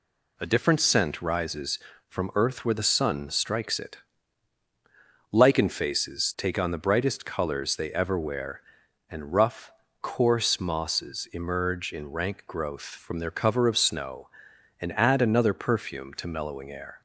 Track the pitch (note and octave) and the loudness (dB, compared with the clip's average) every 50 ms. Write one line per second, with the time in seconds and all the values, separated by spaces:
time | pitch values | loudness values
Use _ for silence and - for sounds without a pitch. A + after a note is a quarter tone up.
0 | _ _ _ _ _ _ _ _ F2 E2+ G#2+ A#2 - - D#3+ D3 - - - A#2 | _ _ _ _ _ _ _ _ -2 2 2 4 4 4 4 4 2 4 4 4
1 | F#2 D2+ - - - E2+ E2+ F2 E2+ D#2+ - D2+ C#2 C2+ - - - - - _ | 4 2 -2 -4 -2 -2 0 0 -2 -4 -6 -6 -6 -6 -8 -8 -10 -20 -20 _
2 | _ _ - - F#2 F#2+ - G#2 A2 B2+ B2+ - - A#2 A2 G#2+ G#2 - - - | _ _ -6 -4 -4 -2 2 2 2 2 0 -2 -2 -2 -2 0 0 0 2 2
3 | C#3 A2+ D#2 C#2+ C#2+ D2 - - - - G#2 A#2 A2 - - - - - - - | 2 0 0 -2 -4 -4 -4 -4 -2 -2 -4 -4 -2 -4 -6 -6 -6 -12 -16 -20
4 | _ _ _ _ _ _ _ _ _ _ _ _ _ _ _ _ _ _ _ _ | _ _ _ _ _ _ _ _ _ _ _ _ _ _ _ _ _ _ _ _
5 | _ _ _ _ _ _ - G#2+ B2+ C3+ C3+ - G#2+ F2 - - E2+ D2 C#2 - | _ _ _ _ _ _ 6 8 8 8 8 6 2 2 0 -2 -2 -2 -2 -4
6 | - - C#2+ - - - - - - G2 F2 G#2 F2+ F2 F2 D#2 - F#2+ G2+ A#2 | -4 -6 -6 -4 -4 -4 -4 -2 -4 -2 0 0 0 0 -2 -2 2 2 2 4
7 | B2+ C#3 - - - - - - F#2 D#2+ D2 C#2 C#2 - - - D#2+ D2+ E2+ E2+ | 2 0 -4 -4 -10 -8 -4 -2 -2 -2 -2 -4 -4 -4 -4 -4 -6 -4 -2 -2
8 | F#2 F#2+ F#2+ F2+ D#2 D2+ C#2+ C#2 C2+ C#2 C#2 - _ - _ _ _ _ _ _ | 0 0 0 -2 -2 -4 -6 -6 -6 -8 -10 -12 _ -20 _ _ _ _ _ _
9 | _ _ E2+ D#2 D2+ D2 E2 G2 A2 A#2 - - - - _ _ _ _ _ _ | _ _ -10 -10 -8 0 4 4 4 4 2 -10 -20 -20 _ _ _ _ _ _
10 | - - - - B2 A#2+ A#2+ A#2 G#2+ - - - F#2 F2 D#2+ D#2+ D#2+ - - - | -10 -10 0 2 4 4 4 2 2 0 0 0 0 -2 -2 -2 -2 -2 -4 -4
11 | - - - - - - - F2 E2+ F2 F2+ F2+ F2+ F2+ F2+ F2+ F2 - F2+ D#2+ | -6 -6 -10 -12 -12 -8 -8 -6 -4 -2 0 0 0 0 -2 -4 -6 -8 -8 -8
12 | D2 C#2+ D2 E2 F2 G2 G2 - _ - - E2+ D#2 D2 C#2+ C#2 - - - - | -10 -6 -4 -2 -2 -2 -4 -6 _ -8 -4 -4 -4 -4 -4 -8 -12 -14 -14 -16
13 | - - F2 E2+ E2 E2 - - - A2 G#2+ B2 A#2+ A#2 G#2+ - - - E2+ D2+ | -8 -6 -4 -4 -4 -4 -4 2 2 2 4 4 2 4 4 2 0 0 0 -2
14 | C#2 C2+ C2 C2 - _ _ - - - _ _ _ _ _ _ F2 F2 - A2 | -6 -6 -8 -12 -14 _ _ -20 -20 -20 _ _ _ _ _ _ -8 -4 2 4
15 | A2 B2 C3+ B2+ B2+ A2 G#2+ A#2+ A#2 G#2+ F#2+ - - - A#2 G#2 - - - C2+ | 4 4 6 4 4 4 4 6 4 4 2 2 0 0 0 0 -2 -8 -10 -10
16 | C2+ C2 - - - F2 E2 D#2+ D2+ D2+ C#2+ C#2 C#2 C#2 C#2 C#2 C#2 C2+ - - | -12 -12 -12 -10 -8 -6 -6 -4 -4 -6 -6 -8 -10 -10 -12 -12 -12 -14 -16 -18